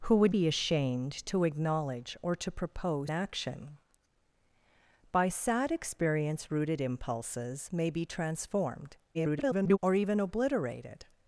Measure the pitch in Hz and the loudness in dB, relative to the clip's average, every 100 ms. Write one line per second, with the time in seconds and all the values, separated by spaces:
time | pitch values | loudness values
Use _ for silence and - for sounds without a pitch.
0 | - 220 208 202 165 - - 160 135 123 | 4 6 6 4 2 2 0 2 2 0
1 | 131 - - 190 170 147 160 156 143 123 | -4 -6 -2 2 2 2 0 0 -2 -6
2 | 123 - 175 175 - - 170 - 180 147 | -10 -6 -4 -2 -4 -6 -6 -4 -2 -2
3 | 143 160 196 - - - 147 147 _ _ | -2 -4 -4 -4 -6 -8 -14 -16 _ _
4 | _ _ _ _ _ _ _ _ _ _ | _ _ _ _ _ _ _ _ _ _
5 | - 180 185 - - 233 285 320 - - | 0 2 2 0 0 2 0 -2 -4 -2
6 | 165 156 151 156 - 151 151 156 127 123 | 0 2 0 -4 -2 0 0 0 0 -2
7 | - 117 - 123 120 139 - 175 165 160 | -4 -4 -4 -6 -6 -8 -6 -2 0 -2
8 | 165 - 160 160 - 202 151 - 139 - | -4 -4 -4 -4 -2 0 0 -4 -14 -20
9 | _ 160 160 151 269 190 190 196 185 190 | _ -2 0 2 2 2 4 4 6 2
10 | 202 214 196 214 269 262 127 120 - - | 2 0 0 0 0 0 -2 -6 -12 -16
11 | - _ | -20 _